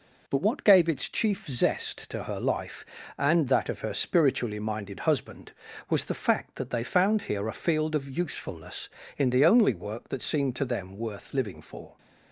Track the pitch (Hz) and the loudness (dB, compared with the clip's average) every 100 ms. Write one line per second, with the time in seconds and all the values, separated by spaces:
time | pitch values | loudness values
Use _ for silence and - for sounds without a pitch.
0 | _ _ _ 143 185 269 - 190 165 151 | _ _ _ 0 0 2 6 6 6 -2
1 | - - 220 196 - 127 170 101 - - | -4 0 0 0 -4 0 0 0 -8 -10
2 | - 113 98 98 123 95 92 - - - | -8 -6 -4 -2 0 -2 -6 -12 -16 -16
3 | - - 147 170 127 123 - 110 110 101 | -16 -2 2 4 4 2 2 -4 -4 -2
4 | - 175 147 - 113 104 107 107 98 92 | 2 4 4 2 -4 -2 -4 -4 -6 -2
5 | - 147 - 101 - - - - - 156 | 0 0 -2 -14 -16 -18 -18 -18 -2 -2
6 | - - - 214 - - 127 120 - 180 | -2 -2 0 0 -2 -8 -4 -2 2 2
7 | 196 220 - 101 107 - - 156 156 151 | 4 0 0 -2 -2 -2 0 2 2 -2
8 | 135 135 175 - - 85 85 - - - | -2 -4 -4 -4 -6 -8 -10 -10 -12 -16
9 | - - 131 127 151 240 175 90 101 113 | -20 0 2 6 6 6 4 2 -6 -8
10 | _ 131 - 151 139 127 131 113 95 98 | _ -6 -2 0 0 0 -2 -2 -4 -6
11 | 113 101 - 135 110 80 - - - - | -4 -6 -2 -2 -2 -6 -12 -12 -12 -18
12 | _ _ _ | _ _ _